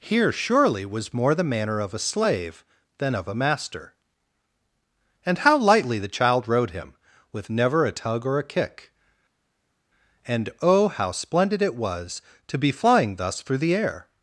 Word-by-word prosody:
Here, 220 0 +2
surely, 250 - +2
was 105 +2 -8
more 125 +5 +2
the 185 - 0
manner 110 -7 -2
of 100 -3 -6
a 110 - -7
slave 110 - -2 0.3
than 135 -2 -2
of 100 -8 -5
a 100 - -7
master. 140 +3 -3 1.3
And 180 0 0
how 295 +7 +6
lightly 205 - +4
the 100 - -6
child 125 +4 +1
rode 120 +1 +1
him, - - -13 0.4
with 105 +1 -10
never 125 +8 +2
a - - -1
tug 115 +2 -5
or 135 +2 0
a 145 - -2
kick! - - -6 1.3
And 115 -4 -3
oh, 190 +5 +5
how - - -4
splendid 195 +5 0
it 195 -10 0
was 90 -6 -6 0.3
to 150 - -4
be 140 0 +2
flying 210 - +3
thus 90 0 -5
through 135 -1 -3
the 165 +5 +1
air! 215 - -4
130 Hz, 170 wpm, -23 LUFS, -, 1.3 s, how